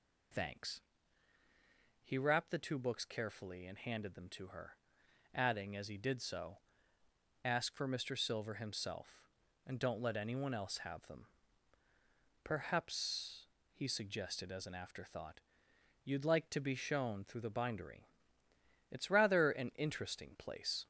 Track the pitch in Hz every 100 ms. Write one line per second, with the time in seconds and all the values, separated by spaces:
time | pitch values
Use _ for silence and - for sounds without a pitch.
0 | _ _ _ - 78 60 - - _ _
1 | _ _ _ _ _ _ - - _ _
2 | - 135 143 156 - 165 - 143 123 117
3 | - - 110 - 95 90 90 101 123 113
4 | 101 95 87 - 92 85 82 - _ _
5 | _ - _ - 127 107 98 101 104 101
6 | 123 127 - 90 85 95 _ _ _ _
7 | _ _ _ _ 127 120 - - 135 127
8 | - 131 - 110 104 104 107 - - 82
9 | - - - _ _ _ - 127 127 107
10 | 120 107 107 127 139 113 98 - 85 82
11 | - 71 - _ _ _ _ _ _ _
12 | _ _ _ _ - 151 - 175 - -
13 | - - - - - _ _ - 135 -
14 | 101 107 90 - 92 92 92 90 90 -
15 | 92 - 78 - _ _ _ _ _ _
16 | - 139 147 165 - 151 139 131 - 147
17 | 123 101 98 120 110 110 120 104 82 52
18 | - _ _ _ _ _ _ _ _ 127
19 | - 196 214 185 151 127 123 - 151 -
20 | - - - - - - - -